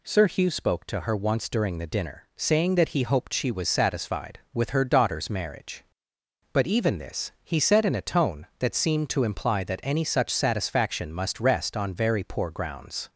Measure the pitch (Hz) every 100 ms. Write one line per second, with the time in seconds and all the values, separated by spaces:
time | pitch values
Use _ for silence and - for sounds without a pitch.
0 | - - 208 - 180 - - 87 - 95
1 | 87 107 104 110 - 113 104 85 82 107
2 | 80 - _ - - 156 180 180 165 143
3 | 117 131 - - 131 95 87 - 107 90
4 | - 82 - - _ 120 117 135 131 139
5 | 113 78 - 101 82 73 - - _ _
6 | _ _ _ _ _ 139 131 226 185 87
7 | 67 - - _ _ 165 - 214 214 110
8 | - 175 131 76 - _ 123 - 160 156
9 | 151 143 113 98 123 101 92 92 135 151
10 | 160 143 117 - 131 110 - 131 110 -
11 | 80 82 92 - 120 101 - 110 98 90
12 | 113 110 90 - 87 85 80 69 78 -
13 | -